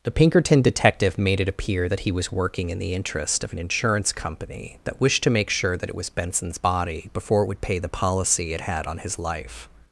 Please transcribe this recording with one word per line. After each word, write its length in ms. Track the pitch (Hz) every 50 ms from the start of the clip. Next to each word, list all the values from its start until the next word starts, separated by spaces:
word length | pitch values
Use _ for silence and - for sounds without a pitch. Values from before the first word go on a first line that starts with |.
| _
The 80 | 120
Pinkerton 520 | - - 156 165 - 180 151 - 156 139 123
detective 560 | - - - - 110 - - 101 95 - -
made 200 | 101 95 98 95
it 80 | 95
appear 400 | 95 - - - - 95 90 90
that 140 | 90 98 -
he 100 | - 110
was 200 | 90 90 90 -
working 380 | 98 92 90 92 - - 90 85
in 80 | 85
the 160 | 92 92 92 90
interest 500 | 95 95 - - 73 73 - - - -
of 80 | -
an 60 | -
insurance 560 | 82 85 92 - - - 117 107 104 98 - -
company 640 | - - 80 73 - - - - - - - - - _
that 160 | - - -
wished 220 | 127 135 - - -
to 60 | 143
make 200 | 120 107 104 -
sure 260 | - - - 95 90
that 140 | 90 - 98
it 60 | 92
was 140 | 90 90 -
Benson's 480 | _ - 90 87 - - - 87 82
body 540 | - - 90 90 90 87 87 80 80 - - -
before 280 | 107 - - 110 104
it 60 | 104
would 140 | 101 101 -
pay 180 | - - 98 90
the 80 | 98
policy 680 | 95 - - 98 92 92 95 92 - - - 85 80 80
it 80 | 78
had 240 | - - 87 78 76
on 140 | - 80 80
his 180 | - - -
life. 500 | - 85 82 82 78 - - - - - - - - - _